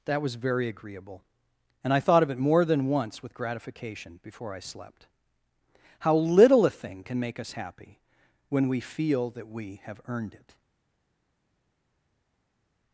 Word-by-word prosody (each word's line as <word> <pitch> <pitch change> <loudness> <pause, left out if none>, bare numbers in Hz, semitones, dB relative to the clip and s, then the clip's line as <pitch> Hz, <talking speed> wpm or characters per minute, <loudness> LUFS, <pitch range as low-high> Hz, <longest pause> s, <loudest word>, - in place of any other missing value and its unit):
That 145 0 -2
was 140 -5 -5
very 125 0 -2
agreeable, 95 -3 -14 0.6
and 130 - 0
I 140 - +4
thought 165 +3 +5
of 160 - -2
it 135 -2 -7
more 155 +6 +4
than 150 -5 0
once 135 -6 -3
with 125 - -16
gratification 115 -6 -10
before - - -13
I - - -12
slept. - - -16 0.9
How 155 -1 +2
little 200 +11 +7
a - - +2
thing 95 +1 -15
can 125 +4 -6
make 120 -1 -6
us - - -10
happy - - -14 0.5
when 135 -1 +1
we 130 -1 -2
feel 130 0 -3
that 115 -2 -15
we 105 -3 -13
have 105 -2 -15
earned 120 -5 -8
it! - - -28
125 Hz, 155 wpm, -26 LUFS, 110-145 Hz, 0.9 s, little